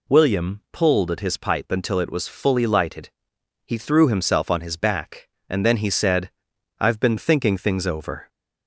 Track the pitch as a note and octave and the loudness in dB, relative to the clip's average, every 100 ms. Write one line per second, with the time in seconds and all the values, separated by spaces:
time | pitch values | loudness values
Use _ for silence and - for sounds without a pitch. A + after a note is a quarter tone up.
0 | _ C#3 D3+ F#2+ F2 G2+ _ - E3 B2 | _ 4 6 2 -2 -6 _ 0 2 2
1 | E2+ E2+ F#2+ - G#2+ D#2+ - F#2+ - F#2+ | 0 -2 -4 -4 -2 -4 -2 -4 -2 -2
2 | F2 F2+ - - C#3 B2+ A#2 G2+ E2+ - | -2 -6 -8 -4 0 2 2 0 0 -8
3 | - _ _ _ _ _ _ A2+ - D3+ | -16 _ _ _ _ _ _ -8 0 2
4 | D3+ G2+ - E2+ D#2 F2 E2 E2 G#2+ F#2 | 4 2 0 -2 0 -2 -4 -4 -2 -2
5 | D2+ - _ _ _ G2 G#2+ A#2 G#2 - | -8 -20 _ _ _ 0 2 2 -2 0
6 | G2+ F#2 F#2+ _ _ _ _ _ A2 A2 | 0 0 -2 _ _ _ _ _ -2 2
7 | B2 A2+ - D#3 A2+ F#2+ G#2+ F#2+ F2+ D#2 | 0 0 0 0 0 0 -2 -2 -2 -4
8 | - - - _ _ _ | -8 -12 -14 _ _ _